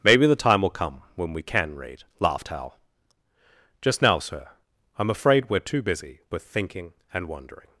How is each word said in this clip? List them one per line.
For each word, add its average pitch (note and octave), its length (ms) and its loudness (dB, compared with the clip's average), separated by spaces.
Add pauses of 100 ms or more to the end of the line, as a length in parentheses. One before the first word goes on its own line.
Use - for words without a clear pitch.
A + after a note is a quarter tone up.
"Maybe B2 220 8
the D3+ 100 4
time G#2 260 2
will F#2+ 80 0
come C#2+ 340 -8 (120)
when E2 180 -6
we D#2+ 100 -8
can D#2 320 -4
read," C2 280 -16 (160)
laughed D2+ 280 -2
Hal. C2 320 -12 (1000)
"Just - 200 0
now, G2+ 180 4
sir, C#2+ 300 -12 (480)
I'm G#2+ 120 -2
afraid C3+ 400 2
we're G2+ 100 0
too C#3+ 220 -6
busy E2 480 -6
with E2+ 140 -8
thinking F#2 500 -8 (200)
and F2+ 140 -8
wondering." C#2+ 400 -16 (120)